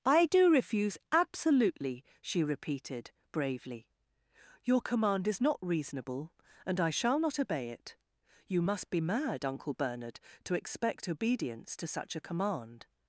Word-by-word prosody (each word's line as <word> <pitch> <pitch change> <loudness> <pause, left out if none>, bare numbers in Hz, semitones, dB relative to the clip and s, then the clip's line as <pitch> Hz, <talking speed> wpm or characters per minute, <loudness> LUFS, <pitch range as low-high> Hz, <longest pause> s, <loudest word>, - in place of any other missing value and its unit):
"I 310 +6 +8
do 370 +2 +7
refuse 215 - +3
absolutely!" 240 - +3 0.2
she 170 - 0
repeated, 140 -4 -5 0.2
bravely. 130 - -4 0.7
"Your 250 0 +4
command 210 -5 +1
is 215 -2 0
not 295 +3 +3
reasonable, 145 -3 -4 0.3
and 185 -1 -1
I 165 -2 +3
shall 240 - +2
not 315 -3 0
obey 150 - -1
it. 120 - -13 0.5
You 180 -2 +1
must 200 +2 -1
be 170 -2 0
mad, 220 - -1
Uncle 135 +1 -3
Bernard, 120 -4 -5 0.2
to 180 - -1
expect 215 +1 -2
obedience 165 - -2
to 165 - -7
such 160 - -5
a 160 - -5
command!" 170 - -4
175 Hz, 140 wpm, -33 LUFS, -, 0.7 s, I